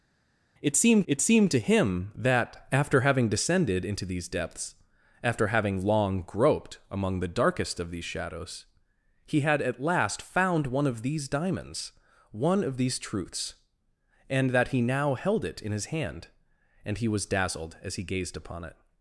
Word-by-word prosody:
It 145 -1 0
seemed 220 +1 +7
it 145 -1 0
seemed 215 0 +6
to - - +4
him, 100 - +2
that, 125 -4 0
after 145 +1 +4
having 135 -3 +4
descended 110 - +1
into 100 0 -5
these 90 -1 -6
depths, - - -6 0.5
after 115 -2 +1
having 105 -4 0
long 100 -3 +2
groped - - +1
among 95 -1 -3
the 90 - -3
darkest 85 - 0
of 85 -1 -6
these 85 0 -9
shadows, - - -8 0.6
he 150 - +1
had 150 0 +3
at 125 0 -3
last 175 +4 +1
found 180 -5 +1
one 135 +3 0
of 115 -5 -2
these 140 +2 -3
diamonds, 155 +5 -4 0.4
one 170 - +1
of 130 - -4
these 130 0 0
truths, - - -5 0.7
and 135 -1 +2
that 125 -1 +3
he 130 -3 +1
now 135 +3 +1
held 195 - -1
it 95 - -7
in 105 -1 -6
his 105 -1 -3
hand, 150 - -6 0.6
and 105 -1 -5
he 115 - -1
was 105 -3 -1
dazzled 85 -4 -2
as 95 -2 -7
he 105 - -7
gazed 90 -1 -5
upon - - -12
it. - - -15
125 Hz, 170 wpm, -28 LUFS, 100-145 Hz, 0.7 s, seemed